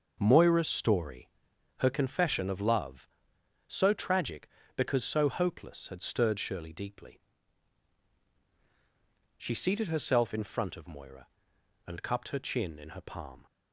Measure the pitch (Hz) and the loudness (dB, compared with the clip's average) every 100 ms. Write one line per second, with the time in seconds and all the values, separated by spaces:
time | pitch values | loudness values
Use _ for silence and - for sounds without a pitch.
0 | _ _ 104 139 170 170 160 - - 95 | _ _ 8 8 8 4 2 0 2 2
1 | 76 62 - _ _ _ _ _ 127 - | 0 -10 -18 _ _ _ _ _ 0 2
2 | 135 - 170 - 95 95 104 113 69 67 | -2 0 0 0 -2 0 2 2 0 -12
3 | - _ _ _ _ _ _ - 190 214 | -20 _ _ _ _ _ _ 0 2 2
4 | - 185 147 76 - _ _ - 123 135 | 0 0 0 -8 -14 _ _ -2 0 0
5 | - 156 147 - 180 - - - - 90 | 0 2 2 2 -2 -2 -16 -14 -12 -8
6 | - - 117 104 - 92 80 82 101 - | -4 2 2 2 -4 -6 -8 -8 -10 -10
7 | 65 - _ _ _ _ _ _ _ _ | -20 -20 _ _ _ _ _ _ _ _
8 | _ _ _ _ _ _ _ _ _ _ | _ _ _ _ _ _ _ _ _ _
9 | _ _ _ _ - 113 - 208 190 160 | _ _ _ _ -4 0 0 0 -2 -2
10 | - 123 117 110 104 - 98 - 87 73 | 2 2 2 -2 -4 -4 -4 -6 -12 -12
11 | 67 65 - _ _ _ _ _ - 85 | -12 -16 -20 _ _ _ _ _ -12 -10
12 | - 123 - 139 - 127 90 76 76 95 | -4 -4 -4 -8 -4 -4 -4 -6 -12 -12
13 | - 92 71 64 67 _ _ | -10 -10 -10 -14 -20 _ _